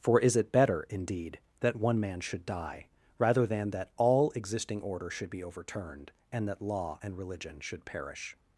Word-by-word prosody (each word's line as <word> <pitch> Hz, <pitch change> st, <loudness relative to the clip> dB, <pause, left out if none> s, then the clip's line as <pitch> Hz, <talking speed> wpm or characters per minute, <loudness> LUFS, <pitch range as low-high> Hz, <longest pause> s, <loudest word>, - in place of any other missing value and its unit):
For 120 Hz, 0 st, +7 dB
is 125 Hz, -1 st, +6 dB
it 110 Hz, -1 st, +3 dB
better, 135 Hz, +2 st, +6 dB
indeed, 90 Hz, -4 st, -6 dB, 0.2 s
that 120 Hz, -1 st, +3 dB
one 115 Hz, 0 st, +3 dB
man 95 Hz, -4 st, -2 dB
should -, -, -5 dB
die -, -, -6 dB, 0.3 s
rather 120 Hz, +2 st, +6 dB
than 105 Hz, -2 st, -1 dB
that 95 Hz, -2 st, -6 dB
all 130 Hz, +5 st, +7 dB
existing 110 Hz, -2 st, -4 dB
order 90 Hz, -3 st, -5 dB
should -, -, -5 dB
be 90 Hz, -2 st, -8 dB
overturned, 85 Hz, -4 st, -10 dB, 0.2 s
and 115 Hz, -3 st, -2 dB
that 100 Hz, -, -5 dB
law 95 Hz, -7 st, -4 dB
and 95 Hz, -2 st, -8 dB
religion 85 Hz, -5 st, -9 dB
should -, -, -8 dB
perish? -, -, -8 dB
105 Hz, 180 wpm, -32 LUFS, 90-115 Hz, 0.3 s, For